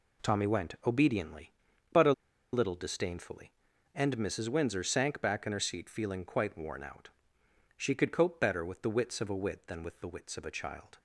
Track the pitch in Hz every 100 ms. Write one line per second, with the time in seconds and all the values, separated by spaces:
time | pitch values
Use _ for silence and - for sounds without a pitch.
0 | _ _ - 104 104 107 85 - - 120
1 | 147 104 78 76 - _ _ _ _ 170
2 | 147 135 _ _ _ 120 104 87 90 -
3 | 92 87 - - - _ _ _ _ -
4 | 139 117 101 - 113 151 135 95 87 127
5 | 139 - 104 104 110 101 - 87 - -
6 | 107 92 87 131 104 - 78 69 69 -
7 | - _ _ _ _ _ _ _ - 135
8 | 143 - 175 - 113 87 85 92 117 107
9 | 117 - 104 95 95 82 - 85 82 -
10 | 90 85 - - 80 - 76 73 - -